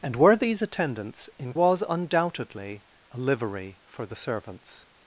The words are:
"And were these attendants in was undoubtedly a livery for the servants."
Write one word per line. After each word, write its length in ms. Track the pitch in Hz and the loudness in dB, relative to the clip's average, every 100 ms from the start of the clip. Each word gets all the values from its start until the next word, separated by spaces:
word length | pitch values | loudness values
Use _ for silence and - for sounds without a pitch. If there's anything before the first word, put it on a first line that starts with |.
"And 120 | 135 | -4
were 200 | 120 170 | 6 8
these 260 | 214 233 214 | 8 2 -2
attendants 680 | 208 - 160 107 104 - - - | -4 -2 -2 -4 -8 -8 -12 -10
in 160 | 131 | -6
was 300 | 143 180 180 - | 2 4 4 0
undoubtedly 960 | 170 175 170 175 - 113 98 98 104 _ _ _ | -2 2 0 0 -4 -10 -8 -10 -12 _ _ _
a 60 | 120 | -4
livery 600 | 127 135 113 98 95 92 _ | 0 0 -2 -4 -10 -14 _
for 180 | - 107 | -12 -12
the 80 | |
servants." 720 | 110 - 110 - 92 - - - _ | -8 -4 -4 -6 -16 -16 -20 -20 _